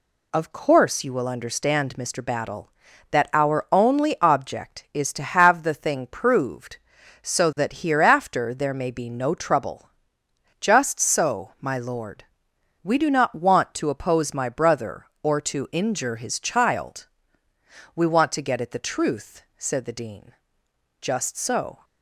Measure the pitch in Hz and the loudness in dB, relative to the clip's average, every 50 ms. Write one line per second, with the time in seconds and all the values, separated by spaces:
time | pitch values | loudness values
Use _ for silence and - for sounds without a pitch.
0 | _ _ _ _ _ _ - 160 160 - - - - - 311 330 220 - - - | _ _ _ _ _ _ -4 -4 -4 -4 -14 -6 2 6 6 6 6 4 0 -6
1 | - 139 123 127 123 127 127 120 120 117 - - - 147 151 151 139 131 - - | -6 -6 -4 -4 -4 -4 -4 -6 -6 -8 -8 -2 0 0 2 2 0 -2 -6 -8
2 | 123 - - - 123 - 123 117 110 110 101 101 - _ _ _ _ _ - _ | -8 -8 -8 -8 -6 -4 -4 -4 -4 -6 -8 -12 -12 _ _ _ _ _ -20 _
3 | _ _ - 147 - - - 151 151 147 151 151 - _ 175 185 214 240 277 285 | _ _ 2 2 2 4 2 4 4 4 2 0 0 _ 4 4 4 4 4 2
4 | 294 311 - - - 165 147 135 135 - 127 - - - _ - _ _ - 147 | 0 0 0 2 4 4 4 4 0 -8 -10 -10 -10 -12 _ -20 _ _ -6 -6
5 | 143 - - - 139 - - 185 175 175 175 170 156 165 147 - - 160 143 131 | -6 -4 -6 -8 -10 0 4 6 6 6 6 4 -2 -4 -4 -2 -4 -4 -4 -4
6 | 127 - - - - 240 254 202 139 104 76 - - - - _ _ _ _ _ | -8 -12 -12 -2 0 2 2 2 0 -2 -8 -12 -18 -20 -20 _ _ _ _ _
7 | _ - - _ _ - - - 175 160 147 147 143 - - - - 170 151 147 | _ -20 -20 _ _ -4 0 2 2 0 2 -2 -4 -4 -4 -8 -2 0 2 4
8 | 165 214 262 285 - - - 135 120 113 127 131 143 135 135 135 127 127 123 127 | 6 4 4 2 0 -6 -6 -6 -4 -4 -4 -4 -4 -4 -4 -4 -6 -6 -8 -8
9 | 120 117 120 120 127 143 175 - - - 160 139 117 95 71 - _ _ _ _ | -10 -10 -8 -4 -4 -4 -4 -4 -2 0 0 0 0 -4 -12 -12 _ _ _ _
10 | _ _ _ _ _ _ _ _ _ _ _ _ - - 208 254 277 - - - | _ _ _ _ _ _ _ _ _ _ _ _ 2 6 6 6 6 4 -2 -2
11 | - - - - 175 147 113 95 95 - _ _ - 135 131 127 120 123 123 120 | -2 0 2 2 2 0 0 -4 -8 -14 _ _ -6 -4 -4 -4 -6 -6 -8 -8
12 | 113 104 - - - _ _ _ _ _ _ _ _ _ _ _ _ 175 240 277 | -8 -10 -14 -16 -20 _ _ _ _ _ _ _ _ _ _ _ _ -2 0 0
13 | 320 302 277 262 240 - - 165 165 190 190 170 - _ _ - - 147 131 _ | 2 2 2 2 2 0 -2 -2 2 4 4 4 4 _ _ -4 -4 -4 -4 _
14 | - 170 165 165 151 - - 143 131 123 120 - 156 165 156 - 113 95 67 - | 0 0 0 2 0 -2 -4 -6 -6 -6 -2 2 4 4 4 2 -2 -10 -10 -12
15 | _ _ _ _ - 151 147 147 147 - - 143 131 - - 165 196 233 214 156 | _ _ _ _ -2 -2 -2 0 -2 -4 -4 -4 -6 -4 -4 -2 -2 -2 -4 -4
16 | 135 123 117 113 123 107 - - - - - 240 247 208 135 95 67 64 _ - | -4 -6 -6 -8 -8 -8 -8 -6 -8 -2 0 0 0 2 0 -2 -6 -10 _ -20
17 | - _ _ _ _ _ _ _ _ _ _ _ _ _ - - - _ _ 165 | -20 _ _ _ _ _ _ _ _ _ _ _ _ _ -20 -20 -20 _ _ -2
18 | 170 165 165 165 156 - - 156 139 139 123 120 123 - - 123 - - - - | 0 4 4 4 4 4 0 -6 -2 -2 -2 -2 -4 -6 -8 -10 -8 -8 -4 -2
19 | 339 262 135 104 - - - - _ _ _ _ - - 151 135 120 - 113 123 | -2 -2 -2 -4 -10 -18 -20 -20 _ _ _ _ -8 -6 -6 -4 -6 -8 -12 -10
20 | 117 110 104 98 - - _ _ _ _ _ _ _ _ _ _ _ _ _ _ | -12 -12 -14 -18 -20 -20 _ _ _ _ _ _ _ _ _ _ _ _ _ _
21 | - - 127 127 - - - - - - 254 208 135 - - _ _ _ _ _ | -4 -4 -2 -2 -4 -6 -8 -8 -4 -2 -2 -2 -2 -4 -12 _ _ _ _ _